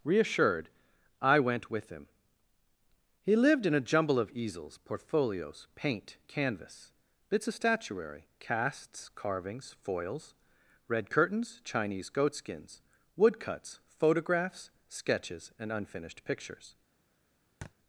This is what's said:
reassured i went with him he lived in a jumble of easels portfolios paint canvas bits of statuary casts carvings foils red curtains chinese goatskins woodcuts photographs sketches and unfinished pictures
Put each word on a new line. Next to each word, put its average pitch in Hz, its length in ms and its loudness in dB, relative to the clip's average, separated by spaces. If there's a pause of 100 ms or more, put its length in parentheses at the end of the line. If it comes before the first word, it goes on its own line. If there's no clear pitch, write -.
reassured 143 640 2 (520)
i 135 180 6
went 120 300 0
with 110 200 -4
him 76 180 -14 (1120)
he 202 140 4
lived 254 320 4
in 151 80 4
a 143 60 4
jumble 147 360 4
of 110 140 0
easels 87 480 -6
portfolios 104 960 -2
paint - 420 -4 (120)
canvas - 640 -6 (360)
bits 214 200 -2
of 214 60 -6
statuary 92 760 -4 (100)
casts - 720 -4
carvings 98 720 -8
foils 95 520 -6 (520)
red 113 240 -2
curtains 190 540 0
chinese 101 460 -4
goatskins 104 680 -4 (360)
woodcuts - 680 2
photographs 165 840 0 (180)
sketches - 720 -4
and 110 140 -6
unfinished 92 500 -8
pictures - 540 -10 (1120)